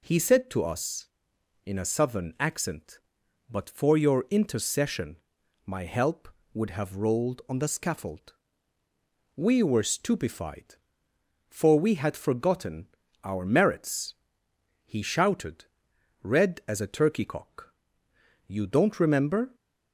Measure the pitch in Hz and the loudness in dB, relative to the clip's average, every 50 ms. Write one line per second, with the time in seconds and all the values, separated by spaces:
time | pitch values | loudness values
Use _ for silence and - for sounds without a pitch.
0 | _ - 165 170 - - 247 262 254 - - 117 82 82 78 - - - - - | _ 0 0 0 6 6 4 4 4 0 -2 -2 -2 -2 -4 -6 -8 -8 -10 -12
1 | - _ _ _ _ _ _ _ _ _ _ _ _ 98 98 92 92 - - - | -14 _ _ _ _ _ _ _ _ _ _ _ _ -6 -6 -4 -4 -4 0 0
2 | 151 135 113 98 87 80 - - 143 156 - - - - 80 80 _ - - _ | 0 0 0 -4 -6 -6 -4 -4 -4 -4 -2 -4 -6 -6 -8 -10 _ -20 -20 _
3 | _ _ _ _ _ _ _ _ _ _ 113 101 - - - - 147 143 156 156 | _ _ _ _ _ _ _ _ _ _ -8 -8 -8 -8 -6 0 2 4 4 4
4 | 151 147 135 127 - _ 202 208 202 - - 113 - - - 143 143 - - - | 4 2 2 2 0 _ 0 0 0 0 -2 -6 -4 -2 -2 -2 -2 -2 -4 -8
5 | 87 73 82 _ _ _ _ _ _ _ _ _ _ - 95 95 90 80 95 120 | -8 -10 -12 _ _ _ _ _ _ _ _ _ _ -10 -8 -8 -8 -6 -2 0
6 | 123 151 165 _ _ - _ _ _ _ _ 110 110 98 87 107 104 92 92 98 | 0 0 -2 _ _ -20 _ _ _ _ _ -6 -6 -4 -4 -6 -8 -6 -6 -2
7 | 107 110 113 117 120 123 127 - - - 131 127 147 147 - - - 180 156 - | 0 0 0 0 0 -4 -6 -8 -10 -8 -4 -4 -2 -4 -4 -4 -4 -6 -6 -6
8 | - - 76 - _ - _ _ _ _ _ _ _ _ _ _ _ _ _ _ | -8 -12 -12 -12 _ -20 _ _ _ _ _ _ _ _ _ _ _ _ _ _
9 | _ _ _ _ _ _ _ - 160 226 254 254 220 151 123 110 104 - - - | _ _ _ _ _ _ _ -2 2 2 4 4 4 4 4 2 2 2 -4 -4
10 | - - 233 196 - 113 - - 90 78 67 - _ _ - _ _ _ _ _ | 0 -2 0 0 0 -6 -4 -6 -10 -10 -10 -14 _ _ -20 _ _ _ _ _
11 | _ _ _ _ _ _ _ _ _ _ - - - 160 156 151 165 226 214 147 | _ _ _ _ _ _ _ _ _ _ -6 2 6 6 6 6 6 2 2 2
12 | 131 151 - - - 147 127 123 - 180 185 175 - 95 78 80 87 _ _ _ | 0 -2 -2 -2 -2 -2 -2 0 0 0 0 0 -4 -8 -8 -10 -14 _ _ _
13 | _ _ _ _ - 98 95 92 90 95 110 156 196 160 - - - - - - | _ _ _ _ -8 -6 -6 -4 -2 2 4 6 6 4 2 -2 -10 -10 -8 -8
14 | - - - _ _ _ _ _ _ _ _ _ _ _ _ _ _ _ - 107 | -8 -10 -14 _ _ _ _ _ _ _ _ _ _ _ _ _ _ _ -8 -6
15 | 101 - - 156 180 202 190 - - 82 82 - - _ _ _ _ _ _ _ | -6 -2 0 2 2 2 2 -2 -8 -12 -12 -14 -20 _ _ _ _ _ _ _
16 | _ _ _ _ - 92 120 156 202 190 170 - _ - 107 101 104 - - - | _ _ _ _ -4 2 4 4 4 4 0 -8 _ -6 -4 -4 -4 -8 0 2
17 | 151 156 - - 107 - - - - _ _ - - _ _ _ _ _ _ _ | 2 2 2 -2 -6 -6 -6 -12 -12 _ _ -20 -20 _ _ _ _ _ _ _
18 | _ _ _ _ _ _ _ _ _ - 98 107 104 95 - 143 196 220 - - | _ _ _ _ _ _ _ _ _ -8 -4 -4 -4 2 2 2 2 2 2 2
19 | 175 156 147 139 139 147 170 214 247 262 _ _ _ _ _ _ _ _ | 2 4 4 2 2 2 0 -2 -2 -4 _ _ _ _ _ _ _ _